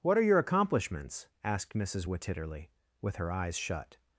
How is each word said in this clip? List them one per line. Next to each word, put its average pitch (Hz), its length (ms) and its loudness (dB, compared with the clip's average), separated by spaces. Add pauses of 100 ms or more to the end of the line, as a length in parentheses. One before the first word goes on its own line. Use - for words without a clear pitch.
'What 185 140 4
are 226 60 4
your 202 160 8
accomplishments?' 143 880 0 (160)
asked 104 320 -2
Missus 98 320 -2
Wititterly, 80 640 -6 (320)
with 101 160 -2
her 87 160 -2
eyes 90 240 -4
shut. - 400 -6 (200)